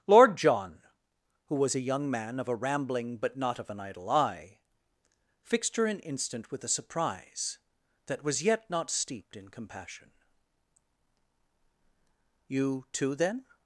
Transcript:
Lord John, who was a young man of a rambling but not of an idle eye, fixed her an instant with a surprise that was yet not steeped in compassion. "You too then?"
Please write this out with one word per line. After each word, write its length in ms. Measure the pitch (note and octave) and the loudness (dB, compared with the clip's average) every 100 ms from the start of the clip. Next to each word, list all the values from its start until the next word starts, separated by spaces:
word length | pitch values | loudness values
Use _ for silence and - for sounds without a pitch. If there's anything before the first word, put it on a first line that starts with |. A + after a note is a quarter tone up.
| - | 10
Lord 280 | G#3 B3+ | 10 10
John, 460 | E3 D#3 A2+ F#2 D#2+ - _ _ _ _ _ | 8 4 4 -2 -16 -20 _ _ _ _ _
who 100 | _ | _
was 200 | C#3+ C#3 | 0 0
a 40 | C3+ | 0
young 300 | B2+ C3+ C#3+ | -2 -2 -2
man 300 | A#2+ A2 C3 | -4 -4 -6
of 80 | B2 | -4
a 80 | |
rambling 640 | A#2 C3 D3 C3 B2 A#2+ A#2+ | -4 -2 -2 -2 -4 -4 -4
but 200 | B2 C3+ | -6 -2
not 220 | B2+ A#2+ | -4 -4
of 100 | G#2+ | -8
an 100 | G2+ | -10
idle 300 | G2 F#2+ F#2 | -10 -10 0
eye, 500 | D3 B2+ F2 E2+ G#2+ _ _ _ _ _ _ _ _ | 2 2 -2 -16 -20 _ _ _ _ _ _ _ _
fixed 320 | - A#3 - | -2 -2 0
her 100 | - | 0
an 140 | A3 G3+ | 0 -2
instant 520 | E3 C3+ - A#2+ - | -6 -6 -4 -6 -8
with 120 | C3 | -8
a 40 | A#2 | -2
surprise 920 | - - E3 D#3 F#2 - - - - _ _ _ _ - | -4 -2 -2 -2 -4 -12 -8 -8 -10 _ _ _ _ -8
that 160 | C3+ | -4
was 180 | D3 B2+ | -2 0
yet 280 | F3+ A3 - | 0 0 -2
not 200 | F3 D#3+ | -4 -2
steeped 460 | - - A#2+ - | -4 -4 -8 -12
in 140 | G#2+ G2 | -18 -16
compassion. 600 | - G#2+ G2 F2+ - - _ _ _ _ _ _ _ _ _ _ _ _ _ _ _ _ _ _ _ _ _ _ _ _ | -14 -12 -12 -14 -18 -20 _ _ _ _ _ _ _ _ _ _ _ _ _ _ _ _ _ _ _ _ _ _ _ _
"You 400 | C3+ C3+ C3 - | -2 0 -2 -6
too 240 | - C3+ | -2 -2
then?" 300 | C#3 E3+ B3 - - | 2 0 0 -10 -20